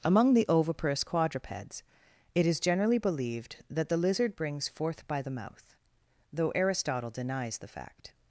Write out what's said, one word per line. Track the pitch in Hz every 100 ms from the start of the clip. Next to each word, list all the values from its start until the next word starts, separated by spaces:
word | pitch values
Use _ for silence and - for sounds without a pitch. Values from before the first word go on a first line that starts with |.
Among | 160 196 254
the | 240 -
oviparous | 165 156 160 156 143
quadrupeds, | - 170 160 131 - 98 98 - _ _ _ _ _
it | 175 170
is | 160
generally | 180 180 214 240
believed | 208 156 120 117 113 - -
that | 151 156
the | 170
lizard | 180 190 240
brings | - 151 147 -
forth | - 160 160 -
by | 143
the | 135
mouth, | 131 101 - _ _ _ _ _ _ _
though | 147 160
Aristotle | - 190 185 - 127 117
denies | 113 127 135 120 -
the | -
fact. | - - - - _ _